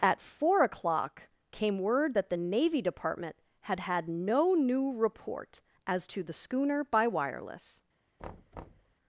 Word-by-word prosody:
At - - +5
four 355 +6 +3
o'clock - - -1 0.2
came 210 -2 0
word 250 +9 +2
that 195 -4 0
the 175 - +1
Navy 235 - +1
Department 165 -2 -3 0.3
had 190 -3 -3
had 175 -3 -2
no 220 - +3
new 270 -4 +2
report 225 -3 -3 0.3
as 185 -2 -1
to 195 - -4
the 165 -1 -10
schooner 285 - 0
by 230 -5 +3
wireless. 235 - -4
220 Hz, 130 wpm, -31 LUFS, 180-275 Hz, 0.3 s, At